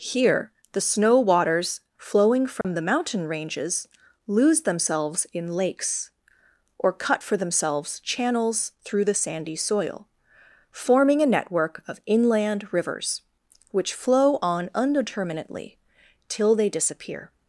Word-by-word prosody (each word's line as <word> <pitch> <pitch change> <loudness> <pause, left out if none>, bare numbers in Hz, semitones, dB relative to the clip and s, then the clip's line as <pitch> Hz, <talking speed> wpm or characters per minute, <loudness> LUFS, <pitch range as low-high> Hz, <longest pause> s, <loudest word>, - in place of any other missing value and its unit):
Here 255 -1 +1 0.2
the 195 - -3
snow 220 +5 +5
waters 175 -5 +2
flowing 230 +6 +3
from 185 -7 -5
the 170 - -3
mountain 220 - -1
ranges 155 +2 -4 0.4
lose 275 +10 +4
themselves 165 - 0
in 170 0 -7
lakes, 185 0 -2 0.7
or - - +2
cut - - -1
for 210 - -1
themselves 165 -5 -1
channels 235 -2 -1
through 205 -1 -1
the 205 0 +1
sandy 160 -5 -3
soil, 205 +3 -2 0.6
forming 275 +4 +4
a 305 - +4
network 175 - 0
of - - -11
inland 210 -2 +1
rivers, 175 -1 -3 0.5
which 190 -3 -1
flow 270 +2 +3
on 175 +1 -2
undeterminately 220 - -3 0.5
till 220 +1 +3
they 215 -2 +2
disappear. 160 -3 -3
205 Hz, 120 wpm, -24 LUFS, 170-235 Hz, 0.7 s, snow